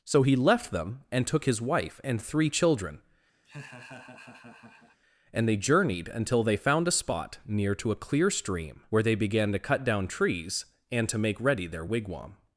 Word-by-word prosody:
So 145 -3 +4
he 135 0 +5
left 235 - +3
them 125 +8 -6
and 125 -1 0
took 155 -2 0
his 125 -5 +1
wife 125 +3 -2
and 125 -5 -3
three 155 +6 +1
children, 120 - +1 2.3
and 115 0 0
they 110 - +3
journeyed 95 -3 +2
until 115 +1 0
they 110 -2 +3
found 140 - +2
a 175 - +2
spot 180 - -1
near 105 -2 -1
to 115 - -3
a 105 - -1
clear 145 - +1
stream, 85 - -4
where 110 0 +4
they 110 0 +2
began 105 0 +1
to 100 - -1
cut 135 +7 -1
down 105 -6 0
trees 95 - -2 0.3
and 115 -2 0
to 110 - -1
make 105 -1 -1
ready 130 -7 +1
their 85 -1 -9
wigwam. 105 -4 -6
115 Hz, 175 wpm, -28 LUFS, 100-135 Hz, 2.3 s, he